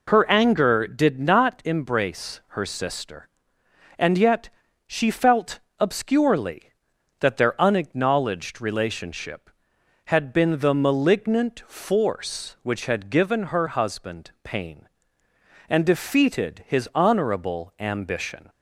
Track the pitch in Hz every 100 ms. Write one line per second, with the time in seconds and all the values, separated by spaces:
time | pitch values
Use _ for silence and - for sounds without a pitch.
0 | - 214 180 208 233 175 131 110 110 123
1 | 151 131 143 208 254 - 156 165 127 120
2 | 98 - - - _ - 98 - 90 -
3 | - 73 _ _ _ _ _ _ _ -
4 | 170 180 226 226 - _ _ _ _ -
5 | 226 - 254 240 185 - _ _ 208 -
6 | - 277 294 175 95 78 _ _ _ _
7 | _ _ 139 - 120 - 185 202 156 127
8 | 131 143 127 90 - - 113 107 110 -
9 | 87 - - 76 _ _ _ _ _ _
10 | - 160 143 170 165 156 143 143 139 139
11 | 143 202 220 226 240 - - - - 196
12 | 202 - - - - - 123 120 - 117
13 | 101 147 190 226 175 175 165 131 110 -
14 | 95 85 - _ - 110 85 71 _ _
15 | _ _ _ _ _ - _ 160 165 170
16 | - 277 277 - 87 - - 135 117 147
17 | 190 226 131 98 92 85 85 _ 107 104
18 | 92 90 - - 95 _